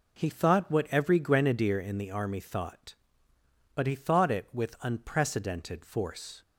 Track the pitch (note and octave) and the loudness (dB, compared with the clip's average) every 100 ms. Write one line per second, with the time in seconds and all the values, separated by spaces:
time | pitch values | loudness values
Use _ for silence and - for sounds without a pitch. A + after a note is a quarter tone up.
0 | _ - D#3 - E3+ F#3+ E3+ D#3 D3 C#3+ | _ -6 -6 0 2 2 4 0 2 0
1 | D3 F3 C#3+ C#3 C#3 A#2 G#2+ G2 F#2+ G2+ | 4 2 4 4 4 2 2 0 -2 -6
2 | G2 G2+ G2+ G2 - - E2 - - - | -4 -4 -4 -4 -6 -6 -6 -10 -20 -20
3 | _ _ _ _ _ _ _ - C3+ C#3 | _ _ _ _ _ _ _ -4 -2 -2
4 | - E3 F3+ G#2 - A#2+ A2+ - B2 A#2 | 2 2 4 0 -4 -4 -4 -4 -6 -6
5 | - D#3+ D3 - G2 F2 - D#2+ - A#2 | -4 -2 0 -2 -4 -6 -8 -12 -8 -6
6 | F2+ - - - _ | -6 -8 -18 -20 _